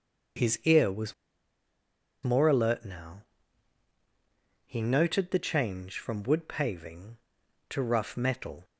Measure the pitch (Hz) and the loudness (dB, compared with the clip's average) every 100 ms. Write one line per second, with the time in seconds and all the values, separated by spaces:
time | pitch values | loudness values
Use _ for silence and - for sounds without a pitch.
0 | _ _ _ - 120 - 160 160 110 101 | _ _ _ -2 0 0 4 6 6 0
1 | 110 - _ _ _ _ _ _ _ _ | -6 -8 _ _ _ _ _ _ _ _
2 | _ _ 127 127 156 135 113 - 101 85 | _ _ 0 4 6 4 4 0 -4 -12
3 | 82 95 - _ _ _ _ _ _ _ | -14 -16 -18 _ _ _ _ _ _ _
4 | _ _ _ _ _ _ _ 117 113 131 | _ _ _ _ _ _ _ -4 2 2
5 | 170 - 175 170 - 156 113 92 92 - | 2 0 0 -2 0 0 0 -4 -8 -10
6 | - 104 104 160 - - 135 90 85 82 | -6 -4 0 0 0 -4 -2 -4 -10 -14
7 | 101 117 _ _ _ _ _ - 120 117 | -16 -18 _ _ _ _ _ -4 0 0
8 | 101 - 127 127 - 76 - | 0 -2 -2 -2 -8 -12 -18